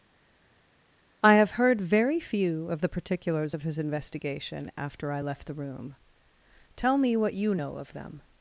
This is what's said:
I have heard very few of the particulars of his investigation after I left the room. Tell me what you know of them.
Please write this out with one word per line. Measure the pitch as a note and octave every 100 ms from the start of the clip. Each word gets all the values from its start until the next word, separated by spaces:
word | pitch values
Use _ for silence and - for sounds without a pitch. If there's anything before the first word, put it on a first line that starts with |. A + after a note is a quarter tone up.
| _ _ _ _ _ _ _ _ _ _ _ _
I | G#3+
have | G#3+ G#3+
heard | - B3+ A#3
very | F3 G#3 B3 E4
few | - G#3 F3+ D#3+ E3+
of | D#3
the | F3+
particulars | F3+ - F3+ - D#3+ D#3
of | D3+
his | D#3 D#3
investigation | D3+ D3 - D3+ D3 C#3 - D3 C#3+ -
after | C#3+ - D3
I | C#3+
left | C#3+ C#3 -
the |
room. | D3+ C#3 C3 B2 C3+ _ _ _ _ _ - _ -
Tell | B3 C#4
me | C4 A3+
what | G#3+
you | F#3+ G#3+
know | F#3 C#3 C#3
of | C#3+
them. | C#3+ C#3 D3 _ _